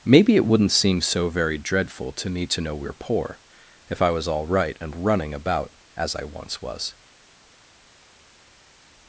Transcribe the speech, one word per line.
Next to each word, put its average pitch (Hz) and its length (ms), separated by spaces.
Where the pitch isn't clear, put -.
Maybe 202 320
it 123 100
wouldn't 107 260
seem 92 300
so 87 280
very 80 280
dreadful 78 560
to - 160
me 90 180
to - 140
know 76 140
we're - 180
poor, - 460
if - 120
I 90 80
was 82 180
all 78 200
right 87 340
and 82 240
running 90 280
about, 78 400
as 78 200
I - 80
once - 380
was. - 340